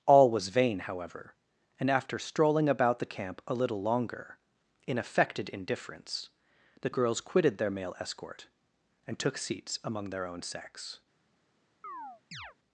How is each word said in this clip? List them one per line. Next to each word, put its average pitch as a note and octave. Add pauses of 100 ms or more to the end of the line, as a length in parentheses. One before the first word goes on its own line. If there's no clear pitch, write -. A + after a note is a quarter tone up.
All C#3
was G2
vain, A2+
however, F2+ (440)
and C3
after C3
strolling D3+
about B2
the A#2+
camp F#2
a C3+
little A#2
longer, A2+ (480)
in B2+
affected A#2+
indifference, - (520)
the C3+
girls A#2+
quitted D3+
their G#2
male F#2
escort, - (640)
and A#2
took -
seats -
among G#2
their F#2
own F2
sex. - (1700)